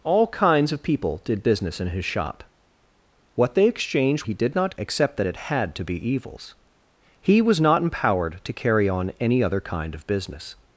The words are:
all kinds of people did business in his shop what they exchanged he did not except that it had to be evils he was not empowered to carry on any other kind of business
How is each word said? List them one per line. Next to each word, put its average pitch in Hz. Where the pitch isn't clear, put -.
all 208
kinds 156
of 151
people 87
did 104
business 101
in 92
his 87
shop -
what 123
they 196
exchanged 147
he 110
did 120
not 185
except -
that 98
it 90
had 113
to 95
be 90
evils -
he 214
was 214
not 156
empowered 90
to -
carry 110
on 92
any 120
other 98
kind 80
of 82
business 95